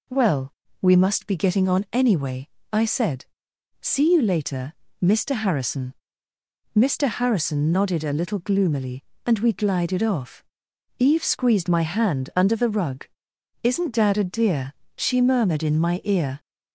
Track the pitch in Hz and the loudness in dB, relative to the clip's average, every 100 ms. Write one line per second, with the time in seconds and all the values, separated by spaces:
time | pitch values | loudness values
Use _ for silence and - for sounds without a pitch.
0 | _ 262 226 139 135 _ _ _ 185 185 | _ 0 2 0 -4 _ _ _ 4 4
1 | 185 - - 180 190 196 190 185 202 247 | 4 -2 -4 -2 0 0 0 0 -2 0
2 | 254 170 135 131 139 _ _ 214 220 - | 2 2 -2 -8 -12 _ _ -2 -2 0
3 | 208 131 - _ _ _ _ _ - - | -2 -2 -10 _ _ _ _ _ -6 0
4 | 311 349 214 170 - 135 131 _ - _ | 2 4 2 0 -2 -6 -6 _ -20 _
5 | 175 214 - 240 214 147 127 135 127 - | 0 2 0 -2 0 0 -2 -6 -8 -10
6 | _ _ _ _ _ _ _ 208 262 - | _ _ _ _ _ _ _ 0 0 0
7 | 262 - 247 202 - 147 151 175 196 170 | -2 0 -2 0 -2 -2 0 0 0 -2
8 | 151 147 175 202 - 196 185 143 131 127 | -2 -4 -4 -4 -2 0 2 -2 -4 -10
9 | _ - - 214 226 190 208 185 175 185 | _ -8 -2 0 0 0 -2 0 -2 -2
10 | 226 165 123 - _ _ _ _ _ _ | -2 -2 -6 -16 _ _ _ _ _ _
11 | 262 320 - - 247 214 170 170 160 185 | 2 2 0 -2 2 2 2 0 0 0
12 | 220 135 131 - 190 220 233 208 160 131 | 0 0 -2 0 2 2 0 0 -2 -6
13 | - _ _ _ _ _ 247 254 349 226 | -14 _ _ _ _ _ -2 -2 -2 0
14 | 208 202 185 220 226 147 131 _ - - | 2 2 -2 0 0 0 -4 _ -20 -8
15 | - 254 247 254 202 156 156 151 170 175 | -2 0 2 2 0 0 0 2 0 -2
16 | - 190 139 139 _ _ _ | 0 0 0 -6 _ _ _